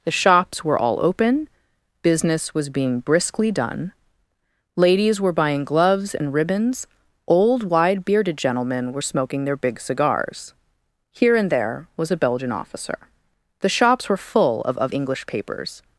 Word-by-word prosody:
The 165 - -3
shops 180 0 +4
were 150 - +1
all 120 -1 0
open. 230 - +1 0.5
Business 165 -2 +1
was 150 -2 -2
being 130 -3 -2
briskly 175 - +1
done. 185 -3 -4 0.8
Ladies 200 +4 +4
were 185 -2 +1
buying 150 -3 0
gloves 185 +8 +2
and 145 -3 -4
ribbons, 195 - -1 0.4
old 220 +8 +4
wide 180 +1 +2
bearded 195 -4 +1
gentlemen 125 -1 -2
were 140 +1 -6
smoking 140 -1 -3
their 140 0 -2
big 125 -3 -3
cigars. 145 - -2 0.6
Here 235 -2 +4
and 210 -5 +1
there 160 - -2
was 160 +2 -4
a 185 - +1
Belgian 125 -3 -1
officer. - - -9 0.5
The 195 - +2
shops 245 +5 +3
were 200 -2 +1
full 115 - +1
of 130 - -3
of 130 - -2
English 135 -1 -4
papers. - - -8
165 Hz, 150 wpm, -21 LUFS, 140-195 Hz, 0.8 s, shops